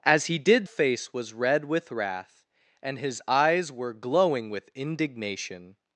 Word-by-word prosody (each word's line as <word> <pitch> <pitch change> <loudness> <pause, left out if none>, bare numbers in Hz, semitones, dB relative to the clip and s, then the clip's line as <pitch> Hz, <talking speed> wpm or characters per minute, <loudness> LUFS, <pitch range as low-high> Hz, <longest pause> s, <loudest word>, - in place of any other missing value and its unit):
As 155 0 +6
he 165 0 -1
did 210 0 +5
face 130 -9 -1
was 120 -3 -7
red 125 +6 +2
with 165 +3 -3
wrath, 95 -2 -6 0.4
and 135 0 -6
his 135 -5 -5
eyes 155 +4 +4
were 125 -1 -7
glowing 125 - +1
with 100 -2 -9
indignation. 115 - -6
135 Hz, 150 wpm, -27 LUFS, 110-155 Hz, 0.4 s, As